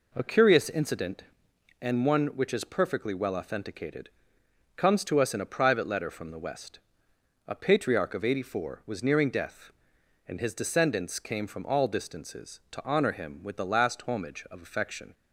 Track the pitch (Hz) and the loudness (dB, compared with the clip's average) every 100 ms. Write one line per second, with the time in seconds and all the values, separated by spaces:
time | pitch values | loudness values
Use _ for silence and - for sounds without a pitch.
0 | _ 127 - - 226 156 - 160 147 117 | _ -8 2 8 10 8 6 -4 -2 -2
1 | 90 - - _ _ _ _ _ 123 123 | -4 -6 -16 _ _ _ _ _ -2 2
2 | 131 151 147 131 131 117 - - 180 127 | 4 4 2 0 -2 -2 -4 0 0 0
3 | 110 92 98 92 - 107 98 - 80 65 | -4 -2 -2 -2 -4 -6 -8 -10 -10 -10
4 | - _ _ _ _ _ _ - 185 202 | -16 _ _ _ _ _ _ 0 2 2
5 | - 147 131 104 95 - 131 120 98 98 | 2 2 2 0 -6 2 4 4 0 -2
6 | 82 - 82 80 82 - - - _ _ | -4 -10 -12 -8 -10 -10 -16 -20 _ _
7 | _ _ _ _ - - - 202 - 113 | _ _ _ _ -12 -4 2 2 4 2
8 | 87 98 113 135 123 104 76 65 - 98 | 0 -2 0 0 -2 -6 -6 -10 -10 -4
9 | 123 151 143 110 73 - - _ _ _ | 2 2 2 0 -4 -10 -20 _ _ _
10 | _ _ - 90 117 - 110 165 160 104 | _ _ -12 -6 -6 -4 0 2 2 0
11 | 87 - - 107 107 101 - 143 127 113 | -4 -8 -6 -6 -6 -8 -2 0 2 0
12 | - 82 - - - - _ - 127 151 | -6 -12 -12 -14 -16 -20 _ -12 -2 0
13 | 127 98 78 71 98 101 92 110 120 - | 0 -2 -10 -10 -10 -6 0 2 2 0
14 | - 117 82 67 - 90 85 - 101 - | -6 -4 -6 -12 -16 -18 -8 -6 -4 -8
15 | 98 - _ | -14 -20 _